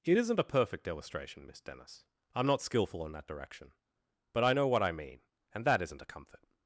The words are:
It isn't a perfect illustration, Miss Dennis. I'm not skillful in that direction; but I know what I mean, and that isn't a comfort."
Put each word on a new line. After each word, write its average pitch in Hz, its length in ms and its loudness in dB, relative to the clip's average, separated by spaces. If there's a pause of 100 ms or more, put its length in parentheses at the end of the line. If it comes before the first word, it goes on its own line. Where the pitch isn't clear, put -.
It 175 140 4
isn't 233 240 2
a 156 40 0
perfect 120 440 0
illustration, 71 580 -8
Miss - 140 -18
Dennis. - 460 -16 (280)
I'm 127 120 2
not 143 160 4
skillful 92 440 0
in 78 60 -8
that 78 160 -12
direction; 69 460 -12 (600)
but 120 120 2
I 127 100 6
know 139 140 4
what 120 140 4
I 92 100 2
mean, 71 280 -10 (320)
and 113 140 -4
that 120 160 4
isn't 78 200 -8
a - 40 -14
comfort." - 420 -16 (180)